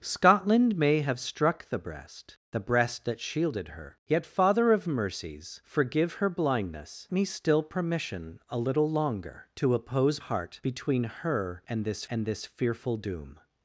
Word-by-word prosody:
Scotland 210 Hz, +5 st, +6 dB
may 150 Hz, -2 st, +4 dB
have 130 Hz, -4 st, -1 dB
struck 125 Hz, -, 0 dB
the -, -, -2 dB
breast -, -, -14 dB
the 115 Hz, -, -2 dB
breast 120 Hz, +2 st, +1 dB
that 120 Hz, -2 st, -3 dB
shielded 160 Hz, 0 st, -2 dB
her, 80 Hz, -4 st, -15 dB
yet, 160 Hz, +2 st, +2 dB
Father 205 Hz, +7 st, +4 dB
of 210 Hz, -4 st, +3 dB
Mercies, 95 Hz, -, -5 dB
forgive 155 Hz, +4 st, 0 dB
her 200 Hz, -, +1 dB
blindness, 115 Hz, -, -3 dB
me 190 Hz, +2 st, +2 dB
still 160 Hz, -5 st, +2 dB
permission 155 Hz, -, -4 dB
a 120 Hz, -, -4 dB
little 150 Hz, +5 st, +2 dB
longer 130 Hz, -, -3 dB
to 125 Hz, -3 st, +2 dB
oppose 135 Hz, +5 st, +1 dB
heart 90 Hz, -10 st, -6 dB
between 130 Hz, -1 st, -1 dB
her 100 Hz, -, -4 dB
and 110 Hz, -3 st, -3 dB
this 105 Hz, -1 st, -4 dB
and 115 Hz, -3 st, -2 dB
this 110 Hz, -2 st, -4 dB
fearful 120 Hz, -1 st, -3 dB
doom!" 80 Hz, -9 st, -9 dB
130 Hz, 155 wpm, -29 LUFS, 105-160 Hz, -, Scotland